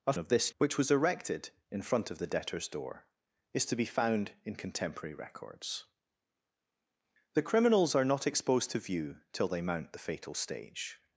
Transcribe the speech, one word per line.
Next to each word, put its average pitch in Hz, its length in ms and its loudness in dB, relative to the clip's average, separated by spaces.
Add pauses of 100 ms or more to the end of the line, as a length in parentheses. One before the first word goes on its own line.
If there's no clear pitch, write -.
A 143 100 2
of 85 120 -6
this - 280 4
which 143 220 0
was 135 120 0
erected 151 600 0 (200)
in 101 120 -6
front - 280 0
of 85 80 -10
the 87 80 -4
debtors' 82 400 -4
door, 65 400 -10 (460)
is - 140 -2
to 123 100 -2
be 117 80 0
found 113 480 0 (120)
in 104 120 -8
contemporary 82 580 -6
records. - 720 -12 (1500)
"The 151 80 6
criminals 220 520 6
are 131 120 6
not 135 200 2
exposed 127 440 2
to - 80 -2
view 82 420 -4 (140)
till 104 120 2
they 87 140 -2
mount 85 320 -4
the - 60 -14
fatal 78 360 -8
stage. - 640 -8 (180)